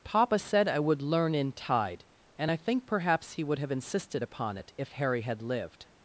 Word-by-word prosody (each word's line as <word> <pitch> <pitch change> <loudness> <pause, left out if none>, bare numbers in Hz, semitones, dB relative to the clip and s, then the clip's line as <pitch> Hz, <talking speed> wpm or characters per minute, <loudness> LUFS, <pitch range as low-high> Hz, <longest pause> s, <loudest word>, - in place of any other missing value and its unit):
Papa 215 -1 +4
said 205 +1 +4
I 145 - +2
would 150 -1 +3
learn 160 +2 +2
in 140 -2 +1
tide, - - -1 0.3
and 155 +2 +1
I 165 - +2
think 245 +9 -1
perhaps 175 -6 +1
he 165 - -3
would 150 -1 -1
have 145 0 -4
insisted 140 +1 -3
upon 110 -4 -5
it 95 - -13
if 140 -1 -7
Harry 130 -3 0
had 115 -1 -4
lived. 120 +1 -5
150 Hz, 210 wpm, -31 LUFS, 130-170 Hz, 0.3 s, Papa